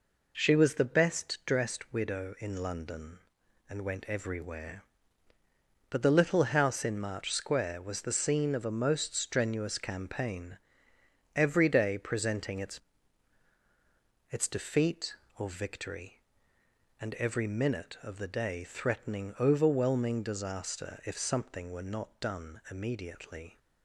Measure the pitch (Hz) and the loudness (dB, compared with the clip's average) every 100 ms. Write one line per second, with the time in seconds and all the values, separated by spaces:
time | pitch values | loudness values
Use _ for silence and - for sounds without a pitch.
0 | _ _ _ - - 151 151 - 127 156 | _ _ _ 0 6 8 8 6 2 4
1 | 165 - - - - 127 120 - - 117 | 4 2 -8 -10 0 0 0 -6 -6 -4
2 | 107 95 95 - 104 95 90 85 82 80 | -2 -4 -6 -8 -6 -2 -2 -4 -6 -10
3 | 78 87 _ _ _ _ _ 101 98 95 | -12 -18 _ _ _ _ _ 2 4 4
4 | - 104 92 90 85 82 80 95 _ _ | -2 -2 0 -4 -4 -8 -8 -12 _ _
5 | _ _ _ _ _ _ _ _ _ 127 | _ _ _ _ _ _ _ _ _ 4
6 | 139 156 170 185 123 147 139 - 120 104 | 8 8 6 4 4 6 4 2 -2 -2
7 | 101 95 - - - 143 90 87 92 101 | -4 -4 -4 -4 0 0 0 -4 -8 -6
8 | - - - 147 147 135 113 110 127 151 | -4 -2 0 2 2 0 -2 0 2 0
9 | - - - 131 113 110 104 - - 95 | -2 -4 -2 0 0 0 -4 -4 -6 -6
10 | 95 - 123 90 87 95 _ _ _ _ | -6 -4 -4 -4 -10 -16 _ _ _ _
11 | _ _ _ - 151 165 160 135 101 101 | _ _ _ 2 4 6 6 6 4 -2
12 | - 113 110 104 - 98 98 - _ _ | -4 -2 0 -2 -4 -6 -8 -10 _ _
13 | _ _ _ _ _ _ _ _ _ _ | _ _ _ _ _ _ _ _ _ _
14 | _ _ _ 127 - - - 151 165 170 | _ _ _ -4 -4 -4 0 2 2 0
15 | - - _ - 101 90 101 - - 90 | -10 -10 _ -8 -8 -6 -8 -6 -10 -10
16 | 90 _ _ _ _ _ _ _ _ _ | -14 _ _ _ _ _ _ _ _ _
17 | 110 - 120 120 107 107 143 95 - - | -8 -2 -2 0 -2 0 2 0 -6 -12
18 | - 98 98 113 113 87 90 - 127 113 | -12 -8 -6 -4 -4 -4 -8 -2 -2 -2
19 | - 101 98 - 127 147 156 135 127 131 | -4 -6 -6 0 4 6 4 4 2 2
20 | 120 117 110 101 98 95 - - 92 - | 2 0 -2 -4 -4 -4 -6 -8 -10 -8
21 | - - - 127 - 95 87 90 92 107 | -10 -6 -2 -2 -2 -10 -8 -8 -6 -6
22 | 110 _ 113 92 82 80 - 95 110 117 | -8 _ -6 -4 -10 -16 -12 -6 -6 -6
23 | 87 80 - 80 82 _ _ _ | -8 -12 -12 -12 -14 _ _ _